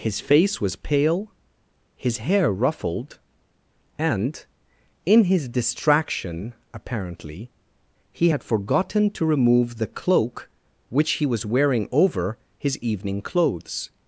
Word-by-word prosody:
His 110 Hz, -2 st, -2 dB
face 170 Hz, +8 st, +3 dB
was 95 Hz, -3 st, -2 dB
pale, 160 Hz, -, 0 dB, 0.6 s
his 120 Hz, -2 st, -2 dB
hair 175 Hz, -, +2 dB
ruffled; 100 Hz, -, -3 dB, 0.8 s
and, 145 Hz, -3 st, -1 dB, 0.6 s
in 215 Hz, +4 st, +7 dB
his 180 Hz, -7 st, +1 dB
distraction, 120 Hz, -, 0 dB, 0.2 s
apparently, 95 Hz, -1 st, -8 dB, 0.6 s
he 170 Hz, -, +2 dB
had 155 Hz, -4 st, +1 dB
forgotten 185 Hz, -, +1 dB
to 165 Hz, -, -3 dB
remove 120 Hz, -5 st, +3 dB
the 110 Hz, -1 st, -3 dB
cloak 125 Hz, -10 st, -1 dB, 0.4 s
which 150 Hz, +5 st, +1 dB
he 150 Hz, -, 0 dB
was 120 Hz, -4 st, -1 dB
wearing 125 Hz, 0 st, +1 dB
over 115 Hz, -, +1 dB, 0.2 s
his 140 Hz, -2 st, -2 dB
evening 100 Hz, -3 st, -4 dB
clothes. 160 Hz, -, -2 dB
125 Hz, 115 wpm, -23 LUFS, 110-160 Hz, 0.8 s, in